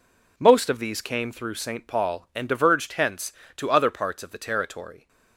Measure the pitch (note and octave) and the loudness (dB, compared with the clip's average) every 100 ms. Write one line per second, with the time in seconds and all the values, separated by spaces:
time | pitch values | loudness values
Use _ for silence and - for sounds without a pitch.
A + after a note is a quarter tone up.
0 | _ _ _ _ G3 B3 - A#2+ A2+ G#2+ | _ _ _ _ 8 8 4 -4 -4 -6
1 | - A#2+ A#2 - A#2 G#2+ - A#2 - A#2 | -6 -6 -6 -8 -10 -8 -8 -10 -6 -2
2 | F#2+ E2+ _ A#2 B2 C3 D#3+ D#3+ - - | -2 -4 _ -10 -6 2 4 2 -2 -2
3 | C3+ F#2+ - - - - C#3+ C#3+ C3 - | -2 -2 -14 -14 -20 -8 2 2 2 -2
4 | G2 F#2 F#2+ G#2+ - A2 F2+ - E2+ - | -8 -8 -14 -14 -6 -4 -4 -10 -14 -18
5 | _ _ _ | _ _ _